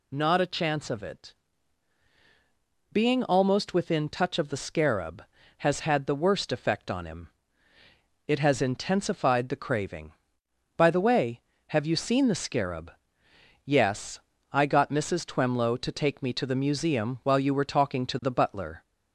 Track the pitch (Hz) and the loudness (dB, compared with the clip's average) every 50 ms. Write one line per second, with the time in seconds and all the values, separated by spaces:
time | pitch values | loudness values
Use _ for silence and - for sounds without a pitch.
0 | _ _ 139 139 151 156 175 185 185 180 - - 175 156 151 151 - - 135 101 | _ _ -6 -2 2 2 2 2 2 -2 -2 -4 -2 -2 -2 -4 -4 -6 -8 -6
1 | 98 82 - _ - - _ _ _ _ _ _ _ _ _ _ _ _ _ _ | -6 -12 -12 _ -18 -20 _ _ _ _ _ _ _ _ _ _ _ _ _ _
2 | _ _ _ _ _ _ _ _ _ _ _ _ _ _ _ _ _ _ _ 214 | _ _ _ _ _ _ _ _ _ _ _ _ _ _ _ _ _ _ _ 2
3 | 226 240 254 254 226 - 175 185 190 196 196 208 - - - 175 160 - 170 151 | 2 4 2 0 0 2 2 4 4 4 2 0 0 0 -2 -2 0 0 -2 -2
4 | 151 147 - - 185 175 - - 156 147 143 127 - - - 165 156 143 113 98 | -2 -4 -2 -2 -2 -2 0 -4 -4 -4 -6 -8 -8 -4 -2 0 2 2 2 0
5 | 82 80 82 107 - _ _ _ - - _ _ - 147 139 - - 160 147 143 | -2 -6 -10 -14 -20 _ _ _ -20 -20 _ _ -2 -2 -2 0 0 0 0 0
6 | 139 147 143 139 160 190 202 170 - - 131 - - 127 107 - _ - 104 90 | 0 -2 -2 0 2 0 0 0 -2 -6 -6 -2 -2 -2 -2 -2 _ -8 -8 -8
7 | 85 80 80 85 85 - _ _ _ _ _ _ _ _ _ _ - - _ _ | -8 -10 -12 -12 -14 -16 _ _ _ _ _ _ _ _ _ _ -20 -20 _ _
8 | _ _ _ _ _ - 151 139 151 147 139 - 143 127 127 - - - 190 202 | _ _ _ _ _ -2 0 2 4 2 4 4 0 0 0 -4 -2 0 0 0
9 | - - 190 - - 135 123 123 127 127 143 - - - 131 107 98 90 - 80 | 0 -2 -4 0 2 2 2 2 0 -2 -6 -8 -2 -2 -2 -2 -2 -4 -8 -12
10 | 78 78 _ _ _ _ _ _ _ _ _ _ _ _ _ - 165 170 165 180 | -14 -16 _ _ _ _ _ _ _ _ _ _ _ _ _ 4 4 4 4 4
11 | 185 233 247 220 139 117 120 _ _ _ _ _ _ _ - 156 143 156 165 151 | 2 4 2 2 2 0 -4 _ _ _ _ _ _ _ -2 -2 0 0 -2 -2
12 | - - 233 262 285 247 180 - - - - 127 98 90 87 80 82 - - _ | 0 0 2 2 4 2 2 0 -4 -4 -2 -2 -2 -2 -6 -8 -10 -14 -20 _
13 | _ _ _ _ _ _ _ _ - _ _ _ _ - 139 135 110 98 104 - | _ _ _ _ _ _ _ _ -20 _ _ _ _ 2 4 4 4 4 2 -4
14 | - - - - _ _ _ _ _ _ - 139 147 139 156 143 139 - 139 147 | -10 -14 -14 -16 _ _ _ _ _ _ 2 2 2 4 4 4 4 4 0 -2
15 | 151 - 180 170 - - - - 131 123 123 120 117 117 120 127 - 160 - - | 0 0 -4 -4 -4 -4 -2 0 0 0 2 0 0 0 0 -2 -4 -8 -4 -2
16 | 156 143 - - 143 127 117 - 147 123 131 131 139 143 143 139 - 170 147 117 | -2 -2 -2 -2 -6 -4 -4 -4 -4 -2 -2 0 0 0 -2 0 0 0 0 0
17 | 104 117 131 123 _ 135 135 139 135 139 139 139 143 - - 147 139 - - 131 | 0 -2 -4 -4 _ 2 2 2 2 2 0 0 -2 0 2 2 2 2 0 -4
18 | 127 - - 127 - 135 123 - 139 - - 98 87 78 80 - _ _ _ _ | -4 -4 -4 -2 -2 -2 2 2 0 0 0 -8 -8 -8 -10 -14 _ _ _ _
19 | _ _ | _ _